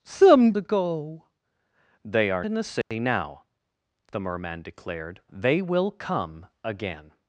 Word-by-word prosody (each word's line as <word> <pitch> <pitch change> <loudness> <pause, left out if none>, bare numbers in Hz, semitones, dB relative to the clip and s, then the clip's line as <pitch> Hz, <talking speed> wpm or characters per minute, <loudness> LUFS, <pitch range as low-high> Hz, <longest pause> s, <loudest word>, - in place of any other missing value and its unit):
"Some 285 - +8
ago. 170 -5 -3 0.8
They 110 -2 +1
are 95 - -2
in 215 0 -4
the 225 - -2
city 115 - -6
now," 110 - -3 0.7
the 110 - -5
merman 90 -3 -8
declared 85 +2 -11
they 130 - +1
will 180 +2 0
come 90 - -7 0.2
again." 95 -8 -8
115 Hz, 125 wpm, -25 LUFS, -, 0.8 s, Some